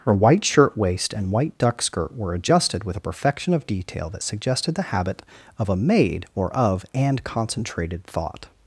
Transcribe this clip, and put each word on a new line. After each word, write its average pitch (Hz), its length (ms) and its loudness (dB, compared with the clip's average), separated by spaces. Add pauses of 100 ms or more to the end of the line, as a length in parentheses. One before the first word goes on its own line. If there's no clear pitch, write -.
Her 110 100 6
white 120 280 6
shirt - 320 6
waist 92 380 -2
and 101 160 -4
white 120 300 0
duck 120 200 2
skirt - 380 -4
were 95 160 -4
adjusted 107 520 0
with 90 120 -4
a - 60 -8
perfection - 500 -2
of 156 140 0
detail 90 460 -6
that - 120 -10
suggested 127 540 -4
the - 180 -4
habit 92 300 -2 (340)
of 107 100 -2
a 98 80 2
maid 107 600 2
or 95 200 -2
of 101 380 0
and 135 300 -2
concentrated 90 800 -6
thought. - 440 -8 (180)